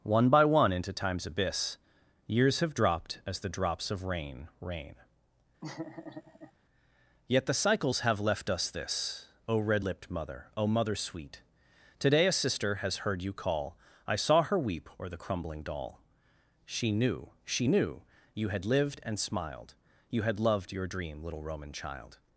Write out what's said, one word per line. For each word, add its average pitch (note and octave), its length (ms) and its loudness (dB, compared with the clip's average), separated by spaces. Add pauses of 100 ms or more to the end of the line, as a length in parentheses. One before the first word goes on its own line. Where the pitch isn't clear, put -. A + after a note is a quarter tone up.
One A2+ 260 6
by D3 160 10
one D3 280 6
into F2+ 200 -2
time's F2+ 340 -2
abyss E2+ 500 -2 (480)
Years B2+ 340 4
have E3 140 0
dropped F2 540 0
as F#2+ 140 -6
the G2 80 -4
drops F2 420 -2
of F#2+ 120 -4
rain D2+ 440 -6 (120)
rain. E2 360 -8 (2250)
Yet B2+ 180 4
the C#3 80 0
cycles D#3+ 460 2
have A2+ 200 2
left G#2 300 0
us F2+ 220 -2
this! - 560 -6 (200)
O A2+ 120 2
red G#2 240 2
lipped F#2+ 280 -4
mother, D2+ 480 -6
O G#2+ 120 2
mother A2 260 2
sweet, - 480 -10 (560)
Today D3+ 300 4
a F3 40 2
sister G#2 440 0
has G2 220 -4
heard F#2+ 260 -2
you G2 80 -4
call, D2+ 440 -4 (300)
I G#2+ 80 0
saw D#3 280 4
her F#3+ 160 0
weep G#2 300 -2 (120)
o'er F#2+ 80 -6
the F2+ 80 -8
crumbling D#2+ 480 -6
doll. C#2+ 360 -8 (640)
She - 280 -2
knew, G#2 380 0 (140)
she - 220 0
knew! A#2 380 2 (320)
You G#2+ 160 -2
had G2 160 -4
lived C#3 360 2
and A2 160 -4
smiled! D2 580 -6 (340)
You A#2 120 0
had G#2+ 160 0
loved G#2+ 360 0
your F#2 140 -4
dream, E2 340 -6
little D#2 200 -8
Roman D2+ 300 -8
child! C#2 460 -10 (180)